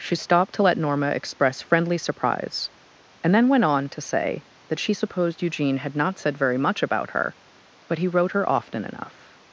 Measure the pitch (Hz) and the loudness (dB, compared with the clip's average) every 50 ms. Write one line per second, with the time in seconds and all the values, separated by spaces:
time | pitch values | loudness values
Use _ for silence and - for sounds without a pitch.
0 | - - 175 160 - - 180 175 185 - - - 202 185 - - 160 147 143 143 | -4 -4 -6 -6 0 2 2 2 2 0 0 2 2 4 4 2 0 0 0 0
1 | 143 143 151 - - - - - 143 131 135 - - - 170 170 170 170 175 165 | 0 0 -2 -4 -4 -8 -2 0 0 0 0 -2 0 2 2 2 2 0 -2 -2
2 | - - - - - 120 - 50 - - - - - - - - - - - - | -2 -6 -6 -2 -2 -2 0 -2 -4 -8 -8 -10 -10 -10 -12 -20 -20 -20 -20 -20
3 | - - - - - 165 190 220 247 254 277 262 196 156 143 139 139 139 - - | -20 -20 -14 -2 2 4 6 6 6 6 4 4 4 4 2 2 0 -4 -8 -10
4 | 143 - - 98 - 90 - - - - - - - - 160 - - - 208 - | -8 -4 -2 -2 0 -2 -4 -6 -10 -18 -20 -20 -6 -6 -6 -4 0 -2 0 0
5 | - - - 185 175 170 160 - 175 170 - - 147 139 135 131 131 143 143 147 | -2 -4 0 -2 -2 -2 -2 -2 -4 -4 -2 0 0 0 0 -2 -4 -4 -2 0
6 | 147 180 190 - - 156 139 147 139 127 123 127 139 170 208 - - 120 113 107 | 0 0 -2 -2 -2 -2 0 2 0 2 2 2 0 0 0 0 -2 0 0 -2
7 | 64 - - - - 64 - - - - - - - - - - - - 175 156 | -4 -4 -2 -2 -2 -2 -6 -10 -20 -20 -20 -20 -20 -20 -20 -20 -6 -6 -4 -2
8 | 180 180 170 180 175 185 - 202 185 - 135 123 - - - 117 95 - - - | -2 0 2 2 0 2 0 0 0 2 0 0 -2 -4 -8 -8 -8 -8 -10 -10
9 | - - - - - - - - - - | -12 -14 -14 -20 -20 -20 -20 -20 -20 -20